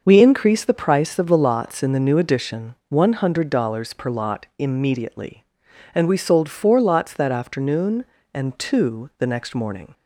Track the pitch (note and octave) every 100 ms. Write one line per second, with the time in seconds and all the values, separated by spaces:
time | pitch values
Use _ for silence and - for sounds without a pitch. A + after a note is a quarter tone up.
0 | - G3 B3 C4+ G#3+ G#3+ - - - C#3+
1 | D#3+ - E3+ E3 C#3 A#2 A2+ - C3+ C3+
2 | C3+ D3+ E3+ B2+ - A2+ A2+ - _ C#3+
3 | G3 A3 F#3 E3 D3+ C3+ A2+ A2 A2+ -
4 | C3 A#2 G#2+ G#2 - - C#3 C3 C#3 B2
5 | A2+ - - - _ _ _ - - -
6 | E3+ F#3+ - E3 D#3 - G#3 B3 A3 E3
7 | - - C#3 B2 B2 - C#3 D#3 F#3+ A3+
8 | - _ _ C#3+ C3 - - C4+ C#3+ A2
9 | B2+ _ B2 A#2+ - B2 G#2+ G2 D2+ _